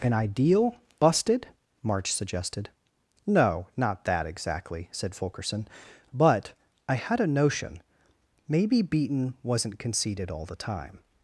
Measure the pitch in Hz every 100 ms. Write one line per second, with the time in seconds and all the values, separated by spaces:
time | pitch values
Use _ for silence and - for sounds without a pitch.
0 | 123 113 110 101 147 190 240 - _ _
1 | 156 160 - 247 - _ _ _ 110 98
2 | 95 - 98 90 90 - 101 _ _ _
3 | _ _ - 196 113 82 87 - 120 95
4 | - 87 80 90 - 82 - 85 87 -
5 | 98 - 92 - - 104 107 - - -
6 | _ 127 160 110 - - _ _ - 127
7 | - 240 190 139 147 - - 82 _ _
8 | _ _ _ _ - 151 214 247 185 156
9 | 143 139 131 127 120 120 113 98 117 -
10 | 110 98 90 80 80 85 - 95 67 92
11 | _ _